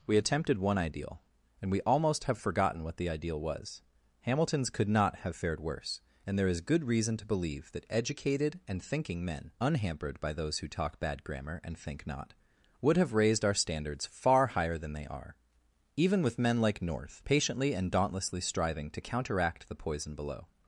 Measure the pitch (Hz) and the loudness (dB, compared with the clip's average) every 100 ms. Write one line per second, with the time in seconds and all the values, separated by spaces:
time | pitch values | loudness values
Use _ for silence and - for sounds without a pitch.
0 | - 107 104 147 165 104 98 98 82 73 | 4 4 4 0 2 2 2 2 0 -4
1 | - - _ _ _ _ 98 98 - 139 | -10 -12 _ _ _ _ 0 2 4 4
2 | 156 151 - 123 107 90 95 - 80 - | 4 2 -2 0 0 2 2 0 -6 -2
3 | 87 78 82 78 78 - - - _ _ | -2 -2 -2 -2 -2 -4 -8 -16 _ _
4 | _ _ - 139 160 151 120 - 104 107 | _ _ -2 2 2 2 -2 0 4 4
5 | 98 - 92 - 87 78 78 71 - - | 4 2 -8 -2 -2 -2 -4 -6 -8 -10
6 | _ _ - 98 95 87 85 170 131 113 | _ _ -4 2 2 2 2 2 4 2
7 | 110 110 107 101 85 71 - - - - | 2 -2 -2 -2 -2 -4 -8 -10 -2 -2
8 | - 143 143 139 151 180 - 92 - 143 | -2 -4 -2 0 0 -2 -6 -6 -2 -4
9 | 156 87 87 73 - - 127 160 101 78 | -2 -4 -4 -4 -10 -2 0 2 0 -2
10 | 73 69 76 78 78 - 76 - 76 - | -6 -4 -4 -2 -4 -4 -6 -4 -4 -2
11 | 76 71 - 69 71 82 - 82 - 73 | -4 -4 -8 -8 -6 -8 -8 -8 -8 -8
12 | - 69 - - _ _ _ _ 135 170 | -8 -10 -12 -18 _ _ _ _ 2 4
13 | 156 110 110 110 104 101 - 78 76 71 | 4 4 6 6 2 2 -2 -2 -4 -6
14 | - - 131 131 131 92 82 82 76 76 | -10 -2 4 4 4 0 0 -2 -4 -8
15 | 73 69 - - _ _ _ _ _ - | -8 -10 -10 -18 _ _ _ _ _ 0
16 | 180 196 139 - 120 120 110 101 87 67 | 2 4 2 2 2 4 2 2 -2 -4
17 | 69 - - 143 - 117 139 98 92 92 | -8 -14 2 2 2 0 0 0 2 2
18 | 95 95 - 90 - - 82 78 76 - | 2 0 -4 -4 -4 0 0 -2 -6 -8
19 | - 120 127 98 85 - - 107 - 73 | -6 -6 0 2 2 0 -14 -8 -4 -4
20 | 78 73 73 65 - _ | -6 -6 -6 -6 -12 _